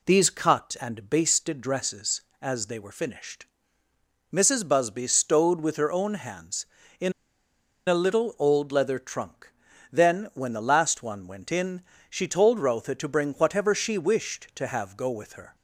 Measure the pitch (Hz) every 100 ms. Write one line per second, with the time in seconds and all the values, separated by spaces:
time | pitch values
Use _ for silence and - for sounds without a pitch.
0 | - 196 170 - 170 135 - - 120 110
1 | 101 151 160 - - 147 127 135 - 104
2 | 101 - _ _ 139 127 101 113 101 -
3 | 117 101 - - - _ _ _ _ _
4 | _ _ _ 165 196 269 160 139 117 110
5 | 123 - - 156 170 175 156 151 147 180
6 | 208 202 127 92 82 - - _ - _
7 | 185 - _ _ _ _ _ _ - 175
8 | 185 226 233 - 147 147 143 139 135 131
9 | - - 101 _ - _ _ _ - 127
10 | 170 180 214 - 127 110 117 151 160 -
11 | 117 104 92 98 90 170 185 180 _ _
12 | _ - 180 170 214 233 139 113 - 131
13 | 147 147 143 135 160 196 202 196 - 208
14 | 151 220 - - - - 127 123 98 101
15 | 127 110 101 - 85 _